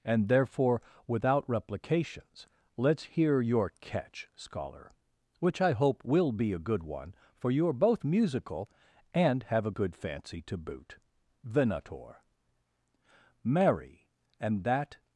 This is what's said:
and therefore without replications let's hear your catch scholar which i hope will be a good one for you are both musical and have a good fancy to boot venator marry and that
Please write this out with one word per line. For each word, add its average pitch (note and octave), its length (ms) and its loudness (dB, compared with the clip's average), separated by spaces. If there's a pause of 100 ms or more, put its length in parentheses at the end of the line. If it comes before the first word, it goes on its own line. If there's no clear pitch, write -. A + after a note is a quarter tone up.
and A2+ 240 2
therefore B2+ 540 2 (260)
without C3 400 0
replications - 1000 -4 (300)
let's C#3 260 2
hear D3+ 380 2
your A#2 300 2 (100)
catch - 540 -8
scholar - 540 -12 (500)
which F3 220 0
i F3+ 120 4
hope C3 300 2
will D3 280 2
be G#2+ 220 0
a E2 140 -4
good G#2 160 -2
one D2+ 300 -10 (220)
for B2+ 160 -2
you D3+ 160 2
are D#3+ 60 0
both G3+ 320 2
musical C#3 680 0 (440)
and C3 300 2
have A2+ 220 0
a G#2+ 60 -2
good F#2+ 260 -2
fancy E2 480 -10
to F#2+ 140 -8
boot D#2 420 -12 (440)
venator A#2 800 -2 (1200)
marry A#2 640 0 (300)
and G#2+ 260 -2
that C3 320 -2 (180)